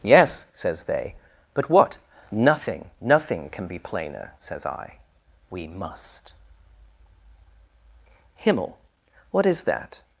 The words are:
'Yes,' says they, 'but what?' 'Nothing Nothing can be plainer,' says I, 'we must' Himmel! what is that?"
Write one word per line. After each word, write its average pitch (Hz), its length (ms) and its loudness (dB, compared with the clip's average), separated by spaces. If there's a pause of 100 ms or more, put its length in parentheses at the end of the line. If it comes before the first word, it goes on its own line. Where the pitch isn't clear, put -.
'Yes,' 139 520 6
says 82 320 -6
they, 64 300 -6 (400)
'but 143 140 -2
what?' 175 280 6 (340)
'Nothing 113 600 0 (100)
Nothing 110 480 0
can 95 180 -10
be 87 120 -10
plainer,' 76 600 -8
says - 260 -12
I, - 340 -10 (520)
'we 87 160 -10
must' - 680 -14 (2000)
Himmel! - 420 0 (520)
what 196 160 2
is 180 160 2
that?" - 400 -4 (180)